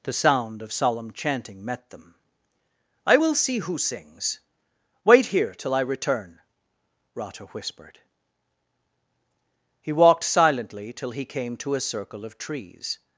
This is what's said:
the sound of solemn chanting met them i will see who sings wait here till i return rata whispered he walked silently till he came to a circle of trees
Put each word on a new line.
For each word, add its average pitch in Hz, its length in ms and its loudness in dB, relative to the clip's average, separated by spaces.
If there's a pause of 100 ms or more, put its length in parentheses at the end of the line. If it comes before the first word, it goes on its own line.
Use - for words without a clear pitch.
the 131 100 -6
sound 113 500 0
of 107 100 -12
solemn 117 380 -2
chanting 107 520 -6
met 117 280 -8
them - 240 -20 (920)
i 240 100 8
will 311 200 2
see 254 240 -2
who 165 180 -6
sings 82 600 -8 (640)
wait 240 240 8
here 135 260 0
till 131 220 -4
i 135 60 2
return 123 580 -4 (760)
rata 101 320 -10
whispered - 520 -12 (1800)
he 156 100 -6
walked 165 320 6
silently 120 680 0
till 123 180 -8
he 131 140 -8
came 120 320 -6
to 139 180 -4
a 131 60 -2
circle 104 420 -8
of 107 160 -14
trees - 600 -10 (180)